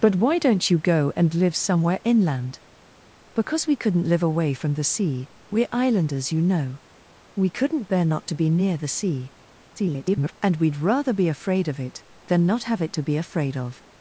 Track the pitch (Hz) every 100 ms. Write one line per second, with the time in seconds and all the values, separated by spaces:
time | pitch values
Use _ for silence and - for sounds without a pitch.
0 | 214 190 240 339 277 196 - 165 175 165
1 | 143 - 170 165 185 - - 175 165 185
2 | 233 233 175 131 127 - - - - -
3 | - - - - - 320 - 285 220 175
4 | 165 170 165 160 156 135 151 147 143 -
5 | 185 127 131 - - 214 240 240 254 214
6 | 156 139 131 160 175 180 131 135 - -
7 | - - - - 190 - 285 311 202 185
8 | 165 156 - 151 160 165 196 160 147 -
9 | 196 135 127 - - - - - 190 139
10 | 156 202 143 - 196 156 160 143 165 262
11 | 277 202 175 151 - 190 165 135 127 -
12 | - - - 175 175 233 233 214 165 -
13 | 143 147 170 175 139 135 123 - - -